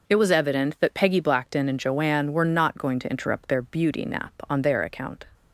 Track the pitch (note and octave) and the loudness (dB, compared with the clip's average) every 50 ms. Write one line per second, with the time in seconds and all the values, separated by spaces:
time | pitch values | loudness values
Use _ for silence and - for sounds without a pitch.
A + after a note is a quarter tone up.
0 | _ _ G#3 G#3+ A3 F#3 F3+ D#3+ D3+ C#3+ C3+ C3+ C3+ D3 D3+ _ - D#3+ _ - | _ _ 2 4 4 4 4 4 4 2 0 0 0 -2 0 _ 0 0 _ 2
1 | G3 G3 F#3 F3+ D#3+ D3+ C#3 B2+ B2 _ - D3 C#3 C#3 C3+ C3 - C3 C3 C#3+ | 2 2 2 2 2 2 2 2 0 _ -2 -2 0 0 -2 -2 -2 -2 0 0
2 | D#3 D#3 D3+ D3 C#3+ D3 D3 E3 E3 E3 E3 E3+ D#3+ D3 - - - C#3 B2+ B2+ | 0 2 2 0 0 0 0 0 0 2 2 2 2 0 0 -4 -4 -2 -2 -2
3 | - - C3 - - - A2 - - - C#3 B2+ B2 - - E3 E3 D#3 - - | -2 -4 -6 -4 -2 -4 -4 -4 -2 -2 -2 -2 -2 -4 -4 0 0 0 0 -2
4 | - - - - - - _ - - - C#3+ C#3 C3+ D3 C3+ A2 D#2+ - - - | -6 -6 -6 -6 -8 -10 _ -18 -8 -4 -4 0 0 0 0 0 -2 -4 -6 -10
5 | C3 - - - - - - _ _ _ | -10 -10 -10 -14 -18 -20 -20 _ _ _